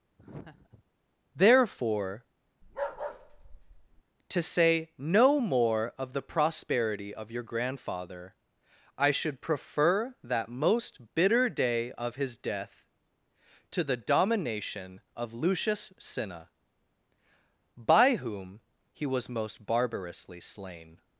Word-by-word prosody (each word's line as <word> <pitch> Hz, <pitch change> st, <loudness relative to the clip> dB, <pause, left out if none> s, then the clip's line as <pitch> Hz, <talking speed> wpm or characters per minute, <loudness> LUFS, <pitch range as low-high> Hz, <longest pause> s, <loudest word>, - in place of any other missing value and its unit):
Therefore, 120 Hz, -, +4 dB, 2.0 s
to 175 Hz, -, +1 dB
say 165 Hz, -1 st, +5 dB
no 235 Hz, -, +5 dB
more 120 Hz, -, +1 dB
of 130 Hz, -1 st, -7 dB
the 140 Hz, -, -3 dB
prosperity 120 Hz, -10 st, 0 dB
of 110 Hz, +1 st, -12 dB
your 120 Hz, 0 st, -5 dB
grandfather, 95 Hz, -7 st, -6 dB, 0.6 s
I 145 Hz, +1 st, +4 dB
should 140 Hz, -1 st, -3 dB
prefer 175 Hz, -, 0 dB
that 120 Hz, -2 st, -2 dB
most 155 Hz, -, 0 dB
bitter 230 Hz, +9 st, +4 dB
day 120 Hz, -, -1 dB
of 120 Hz, +1 st, -6 dB
his 130 Hz, -4 st, -4 dB
death -, -, -7 dB, 0.8 s
to 175 Hz, -, 0 dB
the 130 Hz, -4 st, -1 dB
domination 110 Hz, -, -1 dB
of 120 Hz, -1 st, -7 dB
Lucius 190 Hz, -, 0 dB
Cinna, 85 Hz, -6 st, -1 dB, 1.3 s
by 240 Hz, -, +6 dB
whom 105 Hz, -, -9 dB, 0.3 s
he 150 Hz, -, -6 dB
was 130 Hz, -4 st, -2 dB
most 110 Hz, -3 st, -6 dB
barbarously 100 Hz, -7 st, -3 dB
slain. 85 Hz, -4 st, -6 dB
125 Hz, 95 wpm, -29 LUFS, 110-165 Hz, 2.0 s, by